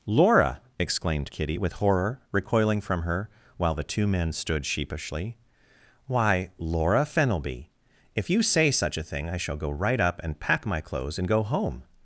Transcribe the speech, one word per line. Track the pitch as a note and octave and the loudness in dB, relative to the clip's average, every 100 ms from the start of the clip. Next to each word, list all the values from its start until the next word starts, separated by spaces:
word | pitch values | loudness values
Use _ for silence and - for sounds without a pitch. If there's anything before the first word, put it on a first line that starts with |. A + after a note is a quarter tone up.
| - | 2
"Laura!" | A2+ F#3+ A3 C#2+ - _ - | 4 6 6 4 -2 _ -4
exclaimed | F2 - F2 D#2 C#2+ | -2 0 0 0 -2
Kitty, | - D2 E2+ | -4 -4 -2
with | F#2 | -2
horror, | - G2+ F#2 G2 C3+ _ | 0 2 2 0 -4 _
recoiling | G2 - A#2 G#2+ G#2 | -4 2 2 4 0
from | - F2+ | -2 -2
her, | E2 F2 A2 _ - - | 0 -4 -6 _ -20 -2
while | E2+ | 0
the | D2+ | 0
two | D2 - G#2 | -4 0 2
men | F#2 E2 | 2 0
stood | D#2+ - D#2+ | -4 -2 -2
sheepishly. | C2+ - D2 D#2 - D2+ G#2 - _ _ _ _ _ _ - | -2 -4 -4 -8 -8 -8 -8 -10 _ _ _ _ _ _ -4
"Why, | B2 A2 F#2 F#2 - | 0 2 2 0 -6
Laura | E2 E2 D#2+ A2+ | -2 2 4 2
Fenelby! | D3+ - C3+ F2 C#2 B1 - _ _ _ _ | 2 0 2 0 -2 -8 -12 _ _ _ _
If | - G2 | -6 0
you | G3+ | 0
say | G#3+ D#3+ D#3 | 2 2 2
such | - D2+ - | 2 -2 -4
a | |
thing | D#2 D2 D#2+ | -6 -6 -4
I | F2 | -4
shall | - D2 | -4 -4
go | D2+ | -4
right | D2 G2+ B2 | -2 -2 2
up | F2+ - | 0 0
and | D#2 D2+ | -6 -4
pack | - D#3 | -2 -2
my | G#2+ E2 | -2 -4
clothes | - C#2 C2+ D#2 | -4 -6 -4 -4
and | F2+ | 0
go | A2 | 0
home!" | G#2+ D#3 F#3+ B1+ - - | 2 -2 -2 -6 -14 -20